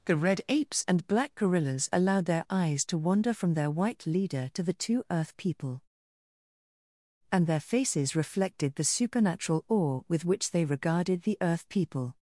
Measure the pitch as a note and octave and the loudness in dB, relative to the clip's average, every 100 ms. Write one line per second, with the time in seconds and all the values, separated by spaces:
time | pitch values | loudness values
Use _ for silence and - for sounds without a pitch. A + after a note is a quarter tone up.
0 | - D#3 F3 F#3+ - D4 C#4+ - - F#3 | 2 2 2 0 0 -2 0 -4 2 0
1 | - G#3 C#4+ - G3+ F3+ C#3+ C3+ - F3+ | 2 0 0 0 2 2 0 -2 0 2
2 | F#3+ G3 F3+ E3 - F#3+ E3+ C#3+ - E3 | 2 2 2 -2 0 0 0 0 -2 -2
3 | E3 G3+ A#3 A3+ F3 D#3+ D3 D3+ G#3 - | 2 2 0 0 0 2 0 0 -2 -2
4 | D#3+ E3+ G3 C3+ C3 - F3+ - - A#3+ | -2 -2 0 -4 -4 -4 -4 -4 -2 -2
5 | - E3+ D#3 - F#3+ D3+ C3+ B2+ _ _ | 0 -4 -4 -4 -6 -4 -6 -8 _ _
6 | _ _ _ _ _ _ _ _ _ _ | _ _ _ _ _ _ _ _ _ _
7 | _ _ _ F#3 E3+ D#3 - B3 C4 D#3 | _ _ _ 2 2 0 0 -2 0 0
8 | C3+ D#3+ D3+ G3+ F#3+ - C#3+ C#3+ D3+ - | 0 -2 -2 -2 -2 -2 -4 -2 -2 0
9 | A#3+ B3 G3+ - - D#3+ - A3 D3+ C3 | 0 2 2 0 -2 -2 0 0 0 -2
10 | - E3+ F3 G#3 - F3 D#3 C#3+ E3 E3+ | -2 -2 0 -2 0 0 0 0 0 0
11 | F3+ F#3 G#3+ G#3 F3+ E3 - G3+ E3+ C3+ | 0 0 -2 0 0 0 -2 -2 -2 -2
12 | B2 - _ | -6 -8 _